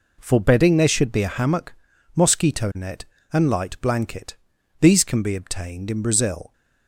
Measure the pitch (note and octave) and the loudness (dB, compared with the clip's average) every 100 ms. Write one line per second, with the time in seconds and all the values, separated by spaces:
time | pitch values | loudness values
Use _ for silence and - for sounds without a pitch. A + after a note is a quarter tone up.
0 | _ _ - B2 G2+ B2 E3+ D#3+ D#3+ - | _ _ 0 2 4 4 4 4 2 2
1 | C#3 G#2+ G2 - B2+ E3+ - - _ _ | 0 0 -4 -2 -2 -2 -6 -20 _ _
2 | _ - E3 - D#3+ - G#2+ F#2+ F#2 - | _ 0 0 2 0 0 -6 -6 -10 -12
3 | - _ _ D#3 D#3 F#2+ F#2+ - B2+ A#2+ | -18 _ _ 0 2 0 -4 -4 -2 -2
4 | A2 F#2 - - _ _ _ _ D#3+ G3 | -4 -8 -14 -20 _ _ _ _ 6 6
5 | - A#2 G#2 F#2+ - - F2 F2 G2 A2 | 0 -2 -4 -8 -8 -10 -10 -10 -8 -4
6 | A2+ A#2 A#2 E2+ - _ _ _ | -2 0 0 -4 -14 _ _ _